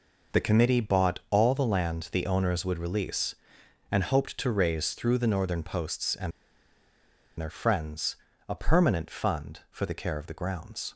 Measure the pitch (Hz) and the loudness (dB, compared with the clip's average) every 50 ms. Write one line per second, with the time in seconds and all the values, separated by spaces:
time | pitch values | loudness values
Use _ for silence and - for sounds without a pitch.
0 | _ _ _ _ _ _ - 95 - - 107 110 120 120 127 123 110 - 98 95 | _ _ _ _ _ _ -2 0 2 4 4 4 6 4 4 0 2 2 2 4
1 | 92 90 90 - _ _ - 101 110 120 131 135 135 117 104 92 87 82 85 85 | 4 2 0 -2 _ _ 2 4 4 4 2 0 0 0 0 0 0 0 -2 -4
2 | - - - 95 - - 92 95 95 90 87 85 - 92 90 82 85 85 92 107 | -6 -2 -2 -2 0 2 0 2 2 2 0 0 0 -2 -2 -2 -4 -4 -2 -4
3 | 90 - - - - - - _ _ _ - - - _ _ _ _ _ 110 101 | -4 -4 -6 -6 -6 -6 -8 _ _ _ -20 -20 -20 _ _ _ _ _ 0 0
4 | 87 - 131 135 135 - - - - 131 110 101 92 82 80 80 - - - - | 0 2 0 0 0 -2 -10 -6 -4 -2 2 2 2 2 2 -2 -4 -6 -8 -2
5 | - 120 123 123 120 113 104 95 95 87 87 85 82 - - 90 80 78 - - | 0 0 2 2 2 2 2 2 0 0 -2 -4 -4 -4 -4 -4 -4 -4 -6 -6
6 | - - - - - 85 - _ _ _ _ _ _ _ _ _ _ _ _ _ | -6 -6 -4 -4 -4 -6 -6 _ _ _ _ _ _ _ _ _ _ _ _ _
7 | _ _ _ _ _ _ _ 85 80 78 - - - 120 104 85 80 76 78 78 | _ _ _ _ _ _ _ -8 -8 -8 -8 -2 0 0 2 2 -2 -6 -8 -6
8 | - - - _ _ _ _ _ _ - 101 - - - 160 180 180 139 92 85 | -8 -8 -8 _ _ _ _ _ _ -10 -8 2 6 6 8 8 6 4 4 2
9 | 80 - - - - 104 87 73 78 82 82 - _ _ _ - 101 87 82 - | -2 -6 -10 -2 -2 0 0 -2 -4 -10 -14 -16 _ _ _ -6 -4 -4 -4 -4
10 | - 92 78 76 78 - 82 - 87 92 92 85 - - 107 - - - - | -4 -4 -4 -4 -6 -10 -10 -6 -4 -4 -4 -6 -10 -12 -14 -12 -12 -12 -12